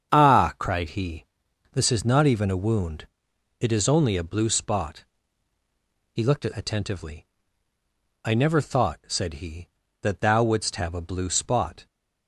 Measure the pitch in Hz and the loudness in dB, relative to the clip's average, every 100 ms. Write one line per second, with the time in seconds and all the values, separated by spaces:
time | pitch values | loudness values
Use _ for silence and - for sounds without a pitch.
0 | _ 147 143 117 85 - 104 90 85 - | _ 6 8 6 4 -2 -4 -4 -4 -6
1 | 90 80 _ _ _ _ _ 135 - 113 | -6 -8 _ _ _ _ _ -4 0 0
2 | 113 139 151 110 101 92 107 110 85 78 | 2 4 4 4 0 0 0 0 -2 -8
3 | - _ _ _ _ _ 120 110 101 156 | -14 _ _ _ _ _ 0 0 2 4
4 | 135 92 82 104 113 - - 104 82 - | 4 0 -2 -2 0 -2 -2 -4 -4 -12
5 | _ _ _ _ _ _ _ _ _ _ | _ _ _ _ _ _ _ _ _ _
6 | _ - 113 147 110 - - 107 98 92 | _ -4 0 0 -4 -8 -6 -4 -4 -8
7 | 82 78 _ _ _ _ _ _ _ _ | -10 -16 _ _ _ _ _ _ _ _
8 | _ _ 113 113 147 160 - 131 101 76 | _ _ -2 0 2 0 0 0 0 -2
9 | _ - 90 73 82 82 87 _ _ _ | _ -6 -6 -8 -12 -14 -18 _ _ _
10 | 107 92 107 110 117 110 - - 87 87 | -4 0 2 2 2 0 -4 -8 -8 -8
11 | 85 90 92 - - 120 - - - _ | -8 -6 -2 -4 -2 -2 -2 -8 -20 _
12 | _ _ | _ _